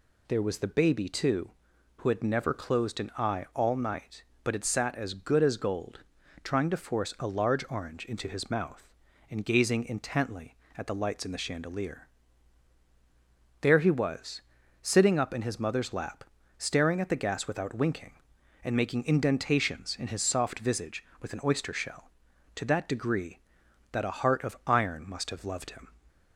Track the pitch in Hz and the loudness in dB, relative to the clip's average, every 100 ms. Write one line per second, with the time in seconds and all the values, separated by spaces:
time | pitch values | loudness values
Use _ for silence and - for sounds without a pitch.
0 | _ _ - 117 104 - 107 143 165 113 | _ _ -2 0 0 -2 0 4 4 2
1 | 92 - 147 98 - _ _ _ _ - | -2 2 2 2 -2 _ _ _ _ -2
2 | 127 113 110 113 - - - 123 113 - | 0 2 2 2 0 -2 0 0 0 -4
3 | 104 - 110 95 92 - 117 127 117 85 | -6 -2 -2 -2 -6 0 0 0 -2 -4
4 | - - _ _ - 110 - 131 123 117 | -10 -20 _ _ -4 -2 0 0 0 -2
5 | 101 95 - 151 151 113 107 90 - - | -8 -8 2 4 4 2 -2 -2 -6 -16
6 | - _ _ - - 135 156 180 - 113 | -20 _ _ -16 -2 0 0 -2 -2 -2
7 | 98 - 113 98 110 135 - 113 82 80 | -2 -4 -4 0 2 2 -2 -6 -8 -12
8 | - 110 - 95 - 117 78 - - _ | -10 -8 -6 -8 -4 -4 -4 -10 -20 _
9 | _ _ _ 110 104 120 117 117 117 110 | _ _ _ -6 2 4 4 0 -2 -8
10 | - 143 139 95 82 _ _ - 107 101 | -2 -2 -2 -6 -14 _ _ -12 -6 -2
11 | 104 - 98 90 - 85 85 92 92 - | -2 -2 -6 -6 -6 -8 -6 -6 -6 -8
12 | - _ _ _ _ _ _ _ _ _ | -20 _ _ _ _ _ _ _ _ _
13 | _ _ _ _ _ _ 143 156 180 135 | _ _ _ _ _ _ 6 6 6 4
14 | 95 - - - _ _ _ _ - 185 | 0 -2 -12 -16 _ _ _ _ 4 6
15 | 196 170 131 127 107 110 110 127 113 92 | 6 4 0 -2 -4 -2 0 0 -2 -4
16 | - - - _ _ _ - 143 156 180 | -6 -10 -20 _ _ _ 0 4 4 2
17 | 185 143 104 98 - 107 98 110 156 - | -2 0 0 -2 -4 -6 -6 0 0 0
18 | - - _ _ _ _ 123 120 120 120 | -12 -20 _ _ _ _ -2 2 2 0
19 | 156 151 139 135 - 147 - 76 - - | 2 4 4 2 2 2 2 -4 -10 -8
20 | 113 107 - 127 120 - 113 113 80 - | -6 -2 0 2 0 0 -2 -2 -4 -12
21 | _ - - 104 143 139 - - - - | _ -14 -10 -2 0 0 -2 -6 -8 -10
22 | - _ _ _ _ - 117 160 - 123 | -20 _ _ _ _ -8 0 0 0 -4
23 | 117 110 85 - _ _ _ _ _ 110 | 0 0 -2 -14 _ _ _ _ _ -4
24 | 104 - 131 131 127 - - 120 101 80 | -4 0 2 2 -2 -6 4 4 4 -4
25 | 87 92 - 87 98 92 - - - - | -10 -8 -8 -6 -6 -8 -10 -16 -20 -20
26 | _ _ _ | _ _ _